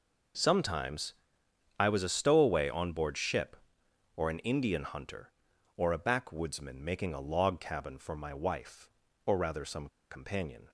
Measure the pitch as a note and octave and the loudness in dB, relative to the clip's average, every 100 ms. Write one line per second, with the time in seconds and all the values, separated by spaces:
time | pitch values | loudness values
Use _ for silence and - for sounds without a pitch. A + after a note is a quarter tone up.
0 | _ _ _ - - F#3+ E2+ D#2+ C2 D#2 | _ _ _ 0 4 4 2 -2 -4 -6
1 | - - _ _ _ _ _ - G#2 G#2 | -8 -10 _ _ _ _ _ 0 2 4
2 | F#2 - C#3+ D#3 C#3 E2+ C#2+ C#2+ F2 E2 | 0 2 6 8 8 4 2 0 -2 0
3 | D#2 C#2+ - A2+ C#2 - _ _ _ _ | -2 -2 -2 -2 -2 -12 _ _ _ _
4 | _ - D#2+ D#2+ A2+ C#3 A#2+ D#2+ C#2+ D2 | _ -2 -2 0 0 0 2 0 -2 -8
5 | C2 G1+ - _ _ _ _ - F2 E2 | -10 -14 -16 _ _ _ _ 0 0 2
6 | A#2+ B2 - D#2 E2 - C#2 C2 D2 F2+ | 0 0 -2 -6 -4 -4 -10 -8 -6 -2
7 | F#2 C#2 C#2 E2 F#2+ F2 - D2+ C#2 C2+ | -2 -4 -2 4 4 2 -6 -6 -6 -10
8 | - D2+ D2 C#2+ F2+ D2+ - - - _ | -8 -8 -8 -4 -2 -2 -8 -20 -20 _
9 | _ _ - F#2+ E2 D2+ C#2+ D#2+ C#2+ _ | _ _ 0 2 2 -2 -6 -8 -10 _
10 | _ - C2 G2 D2 G#1+ - | _ -14 -4 -4 -4 -8 -18